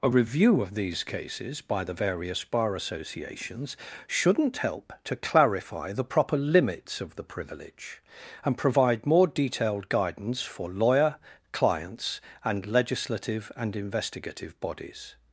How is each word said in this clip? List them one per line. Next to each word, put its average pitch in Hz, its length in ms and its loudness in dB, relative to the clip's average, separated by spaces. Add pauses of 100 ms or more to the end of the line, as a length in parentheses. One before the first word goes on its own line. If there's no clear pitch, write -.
A 135 60 4
review 127 540 6
of 98 140 -4
these 92 280 -2
cases - 580 -8
by 98 220 -4
the 90 100 -6
various 90 520 -2
bar 113 320 0
associations 82 1000 -8 (300)
shouldn't - 520 2
help - 340 -4 (100)
to 123 140 -4
clarify 98 760 2
the 120 120 -2
proper - 320 2
limits 143 640 2
of 85 160 -8
the 80 80 -10
privilege, - 760 -12 (440)
and 131 120 2
provide 123 500 4
more 170 200 8
detailed 110 600 -2
guidance 101 520 0
for 90 300 -8
lawyer, 127 460 4 (340)
clients, 92 680 -2 (240)
and 101 200 -2
legislative 113 920 0
and 110 180 -4
investigative 101 840 -6
bodies. - 560 -10 (160)